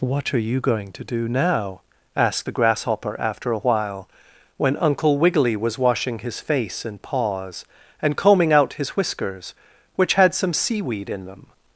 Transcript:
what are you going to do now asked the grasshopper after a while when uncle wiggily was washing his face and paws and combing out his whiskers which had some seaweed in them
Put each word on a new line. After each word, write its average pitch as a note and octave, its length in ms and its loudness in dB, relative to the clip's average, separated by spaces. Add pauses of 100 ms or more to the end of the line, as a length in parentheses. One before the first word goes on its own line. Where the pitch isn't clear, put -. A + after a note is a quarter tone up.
what C3+ 300 -4
are C3 60 2
you A#2 220 -2
going G#2+ 320 -2
to - 100 -14
do A#2 240 -4
now A#2+ 540 -2 (340)
asked A#2+ 340 0
the B2+ 60 -4
grasshopper A2+ 680 0
after A#2+ 320 -4
a A2+ 60 0
while G#2+ 500 -2 (500)
when C#3 200 0
uncle D3 400 2
wiggily C#3+ 400 2
was A2 220 -4
washing B2 400 0
his A2 200 -8
face B2+ 460 -4
and G#2+ 160 -8
paws G2 640 -4 (340)
and D#3 160 0
combing F3+ 380 6
out D3 200 6
his - 180 -4
whiskers G2 640 -6 (400)
which - 180 2
had F#3 220 6
some F3+ 180 0
seaweed C3+ 560 -2
in G2 160 -4
them F#2+ 220 -14 (280)